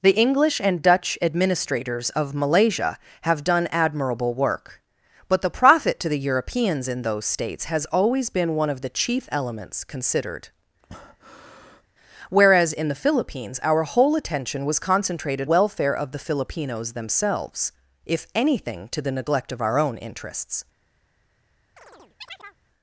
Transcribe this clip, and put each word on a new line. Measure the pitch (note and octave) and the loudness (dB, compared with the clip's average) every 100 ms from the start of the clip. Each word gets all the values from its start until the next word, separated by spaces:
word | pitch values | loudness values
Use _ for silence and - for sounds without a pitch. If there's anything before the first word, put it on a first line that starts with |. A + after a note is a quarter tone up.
The | G3 G3 | 6 4
English | A#3+ C4+ D4+ - | 4 4 2 2
and | G3 F3 | 0 4
Dutch | F3+ F3+ - - | 4 4 2 -2
administrators | E3+ E3 F#3+ F3 - B2+ B2 A#2+ A#2+ | -2 2 0 0 -2 -4 -4 -4 -4
of | D#3 C#3+ | -4 -4
Malaysia | C#3+ C#3+ E3+ A3+ - E2 - - - | -2 2 4 4 2 -4 -4 -18 -6
have | E3 D#3 | -2 0
done | C#3+ F3 E3+ | 2 0 0
admirable | E3+ D#3+ D3 C3+ A#2+ A#2+ | 0 0 0 -2 -2 -2
work; | A#2+ C3+ F2 - - _ _ _ _ _ | 0 0 -2 -8 -20 _ _ _ _ _
but | F#3 | 0
the | F3+ | 0
profit | - B3+ D#4+ G3+ - | 6 6 6 2 -2
to | D#3+ | -2
the | D3 | -2
Europeans | C#3 C3 - B3 A3+ D3+ B2+ | 0 -2 -2 -2 0 -2 -4
in | B2 | -4
those | A#2 G#2+ - | -2 -2 -4
States | - A#2 E2 | -4 -6 -6
has | - D#3+ - | -4 -4 0
always | F3+ G#3 C4 A#3+ | 2 2 0 -2
been | F#3 E3+ | -2 0
one | D#3 D3+ | 0 0
of | C3 | -2
the | C3+ | -4
chief | - - B3 - | -4 -2 -2 -2
elements | C#3+ B2+ A2 F#2+ - | -4 -4 -8 -10 -12
considered; | - C3+ - D#3 G#2 E2 - _ _ _ _ - - _ - - - - - - _ _ _ - - | -10 -6 -2 -2 -4 -10 -14 _ _ _ _ -20 -20 _ -20 -20 -20 -20 -20 -20 _ _ _ -20 0
whereas | F#3+ G3+ F#3 E3+ | 6 8 8 4
in | C#3 D#3 | 0 -4
the | C#3 | 0
Philippines | C#4 D4 - C3+ G#2 B2+ | 2 0 -2 -8 -8 -4
our | D#3 D#3+ | 0 2
whole | D3+ A#3+ C#4 | 2 4 4
attention | D4+ - D#3+ - C#3 C#3 | 2 -2 -6 -4 -4 -2
was | D3+ | -2
concentrated | - F#3+ G3 E3+ D3+ C3+ C#3 | 0 0 0 -4 -4 -4 2
welfare | E3+ G#3 - C#3 | 4 4 0 0
of | - C3+ | 0 -4
the | C#3+ | -8
Filipinos | - D3 C3 - C#3 A2+ A2+ | -4 -4 -2 -6 -6 -6 -6
themselves, | A#2+ A2+ - G#3 C3+ C#2 - - _ _ _ - | -8 -6 -2 -2 -2 -6 -8 -10 _ _ _ -6
if | D#3+ - | -6 -2
anything | G#3+ C#4+ B3 - F#2 G#2 | -2 0 0 -4 -10 -8
to | - | -6
the | C#3 | -4
neglect | C3 B2+ C#3+ - | -4 -2 -2 -2
of | A#2+ | -4
our | A2+ B2+ | 0 0
own | D3+ A#2 | 0 -4
interests. | A2+ - - - - - - _ _ _ _ _ _ _ _ _ _ - G#4 B4 G#3+ _ - F#5 G4+ F#4 _ _ | -12 -12 -12 -12 -10 -12 -14 _ _ _ _ _ _ _ _ _ _ -20 -20 -20 -20 _ -20 -18 -20 _ _ _